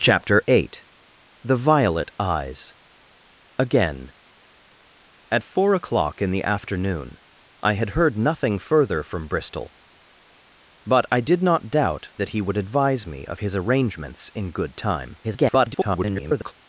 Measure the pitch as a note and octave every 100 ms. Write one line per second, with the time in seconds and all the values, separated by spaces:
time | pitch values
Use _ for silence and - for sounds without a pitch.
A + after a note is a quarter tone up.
0 | - F#2+ - G#2 - A#2+ C#2+ - - _
1 | _ _ _ _ A#2 B2+ C3+ D3+ G#2+ E2
2 | D2+ - G2 D#2+ C2+ C2+ - - - -
3 | - _ - - _ - B2+ B2+ E2+ C2+
4 | C2 - _ _ _ _ _ _ _ _
5 | _ _ _ A#2 - - G3 F#3+ - A2
6 | D2+ - F#2+ F#2 - G#2 - F#2 F#2+ E2+
7 | B1+ - _ - - - G#2 G2+ G#2+ D3
8 | E3 G#2+ B2 E3 B2+ G2 - D#3 B2 E2
9 | D2 F2 D#2 F2 - D#2+ A#1 - - -
10 | - - _ - _ _ _ _ - B2+
11 | - B2 A#2+ F3 F3+ E3 A2 D3+ G#2+ D2
12 | - - G2 G#2+ G2 G2 G2 C3+ C#3 C3
13 | F2 C#2 - - G#2 G2 F2+ C3 A#2+ -
14 | C#2 B1 - A2+ F#2+ E2+ D#2 - G#2+ D#2+
15 | B1+ - A2 G2+ B2+ C3 A#2+ A2 A2+ F2+
16 | G2 F#2+ C#2+ C3 - -